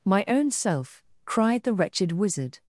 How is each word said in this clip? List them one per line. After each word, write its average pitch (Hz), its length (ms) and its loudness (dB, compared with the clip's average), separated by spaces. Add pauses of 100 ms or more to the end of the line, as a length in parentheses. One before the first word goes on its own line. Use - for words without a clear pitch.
'My 196 240 2
own 277 220 2
self,' 160 540 -4 (220)
cried 226 380 0
the 247 100 0
wretched 185 380 0
wizard. 165 480 -2 (200)